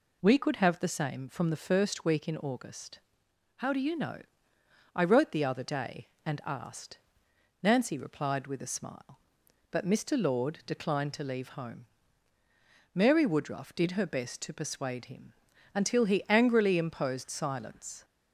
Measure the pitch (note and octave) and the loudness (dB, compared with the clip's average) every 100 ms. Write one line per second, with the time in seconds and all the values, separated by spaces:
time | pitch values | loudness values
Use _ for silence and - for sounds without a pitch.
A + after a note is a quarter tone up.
0 | _ _ F#3 C#4 D#4 C4 F3+ E3+ F3 - | _ _ 4 6 2 4 2 2 -6 -4
1 | C#3 B2 C3 - E3 D#3 - F#3+ G3+ - | -4 -4 -10 -2 -2 -2 0 2 2 -2
2 | E3 D#3 - D#3 C#3+ B2 - - - - | 0 0 -2 -6 -6 -8 -12 -16 -18 -20
3 | _ _ _ _ _ _ B3+ C4+ C4+ E4 | _ _ _ _ _ _ -2 -2 -2 -2
4 | C#3 - - _ _ _ _ _ _ - | -4 -6 -16 _ _ _ _ _ _ 0
5 | F3 A#3+ D#4+ D#3 C3+ C3 B2 C#3+ A#2+ - | 6 6 6 0 0 -2 -4 -4 -4 -10
6 | - _ - D3 - C3+ A#2 - - - | -18 _ -6 -4 -4 -8 -8 -16 -18 -20
7 | _ _ _ _ _ _ F#3 B3+ A#3+ C#3 | _ _ _ _ _ _ 4 4 2 -6
8 | - - C#3+ C3+ C3+ C3+ C3 - - - | -8 -4 -2 -2 -4 -8 -8 -8 -10 -14
9 | - - _ _ _ _ _ - G#3 G#3+ | -20 -20 _ _ _ _ _ -4 0 0
10 | - D4 D#3+ B2 C3 D#3+ - D#3+ - D3 | 0 0 2 2 -2 -6 -8 -6 -2 -2
11 | C#3+ - C#3 B2+ B2+ - A#2+ A2+ A#2+ _ | -2 -6 -6 -6 -8 -10 -12 -12 -20 _
12 | _ _ _ _ _ _ _ _ _ F3 | _ _ _ _ _ _ _ _ _ 2
13 | A3+ D#4+ C#4 D#3 - G#2+ D3 - F3 F#3 | 4 6 4 2 0 -12 -10 -2 0 0
14 | F3+ C#3 A#2+ - - D#3 D3+ - C3+ B2 | -2 -4 -6 -10 -12 -8 -8 -6 -6 -6
15 | - B2+ - _ _ _ _ G3+ G3 A#3+ | -12 -18 -18 _ _ _ _ -2 2 4
16 | G#3+ G3+ - G#3+ B3 A3+ G3+ F3 E3 - | 4 2 4 4 6 4 4 2 -2 -4
17 | C#3 C3 - - D3 C3+ G#2+ - - - | -4 -4 -8 -6 -4 -4 -8 -14 -16 -16
18 | _ _ _ | _ _ _